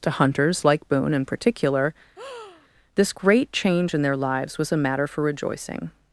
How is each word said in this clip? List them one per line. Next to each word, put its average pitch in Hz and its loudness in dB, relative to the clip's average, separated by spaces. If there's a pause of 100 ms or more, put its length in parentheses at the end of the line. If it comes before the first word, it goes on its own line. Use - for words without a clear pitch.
To - 0
hunters 147 2
like 151 4
Boone, 143 0
in 135 -2
particular, 143 -2 (1000)
this 196 2
great 214 2
change 175 0
in 151 2
their 139 2
lives 131 -4
was 156 -2
a 165 2
matter 139 0
for - -4
rejoicing. - -6 (220)